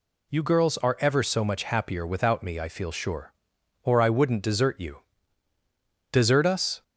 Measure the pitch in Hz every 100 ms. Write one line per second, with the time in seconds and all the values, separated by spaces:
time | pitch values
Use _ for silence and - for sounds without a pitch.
0 | _ _ _ 147 156 165 165 - 123 123
1 | 143 139 117 113 104 98 - 113 - 87
2 | 85 92 117 113 92 82 82 - 87 -
3 | - 78 - _ _ _ _ _ - 120
4 | 113 113 143 113 110 104 131 - 82 71
5 | _ _ _ _ _ _ _ _ _ _
6 | _ 131 113 135 170 185 - - _